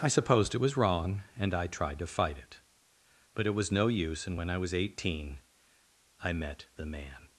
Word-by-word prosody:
I -, -, +5 dB
supposed 120 Hz, -6 st, +5 dB
it 120 Hz, -, 0 dB
was 135 Hz, +2 st, +3 dB
wrong 95 Hz, -4 st, +2 dB, 0.2 s
and 100 Hz, -2 st, 0 dB
I 85 Hz, -1 st, 0 dB
tried 85 Hz, -5 st, -4 dB
to 85 Hz, -, -5 dB
fight 85 Hz, -4 st, 0 dB
it, -, -, -18 dB, 0.8 s
but 110 Hz, -, 0 dB
it 105 Hz, -, +3 dB
was 105 Hz, -1 st, 0 dB
no 100 Hz, +2 st, +5 dB
use 85 Hz, -9 st, 0 dB
and 90 Hz, -, -4 dB
when 85 Hz, +1 st, -4 dB
I 90 Hz, -, -1 dB
was 90 Hz, 0 st, -3 dB
eighteen 85 Hz, -6 st, -2 dB, 0.8 s
I 90 Hz, -, +1 dB
met 75 Hz, -4 st, -6 dB
the 80 Hz, -, -8 dB
man. 70 Hz, -3 st, -11 dB
90 Hz, 205 wpm, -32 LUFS, 80-100 Hz, 0.8 s, I